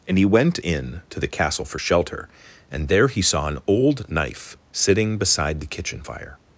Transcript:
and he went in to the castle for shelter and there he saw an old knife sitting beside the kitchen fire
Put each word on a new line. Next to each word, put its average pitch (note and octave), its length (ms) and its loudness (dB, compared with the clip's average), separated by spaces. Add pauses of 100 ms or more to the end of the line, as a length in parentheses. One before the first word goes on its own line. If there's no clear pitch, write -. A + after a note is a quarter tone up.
and F#2 100 2
he G2 80 6
went A#2 340 4
in C#2+ 520 -4
to - 100 -10
the C2+ 80 -2
castle - 380 -2
for - 140 -10
shelter - 520 0 (420)
and C#2+ 180 -4
there G#2+ 200 6
he G#2+ 140 -2
saw D2+ 240 0
an D2+ 200 -4
old B2+ 440 2
knife D2+ 460 -4 (160)
sitting G#2+ 460 2
beside D#2 420 0
the D2 60 -8
kitchen - 360 -8
fire - 380 -14 (200)